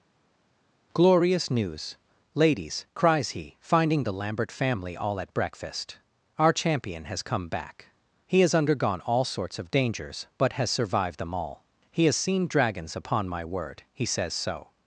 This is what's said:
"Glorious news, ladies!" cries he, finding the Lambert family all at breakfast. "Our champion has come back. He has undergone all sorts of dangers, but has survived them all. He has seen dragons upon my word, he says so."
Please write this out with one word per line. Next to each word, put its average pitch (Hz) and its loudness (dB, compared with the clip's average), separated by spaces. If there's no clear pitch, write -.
"Glorious 180 4
news, 98 -2
ladies!" 127 2
cries 156 2
he, 78 -12
finding 160 2
the 107 -2
Lambert 104 -4
family 98 -2
all 104 -2
at - -8
breakfast. - -6
"Our 160 4
champion 107 -2
has 90 -6
come 95 -4
back. 80 -8
He 185 4
has 175 6
undergone 127 2
all 120 2
sorts - -4
of 92 -10
dangers, 110 -2
but 131 2
has 131 0
survived 98 -2
them 87 -6
all. 80 -6
He 165 2
has 147 4
seen 190 0
dragons 107 0
upon 101 -2
my 85 -4
word, 82 -8
he 123 -2
says 90 -2
so." 80 -6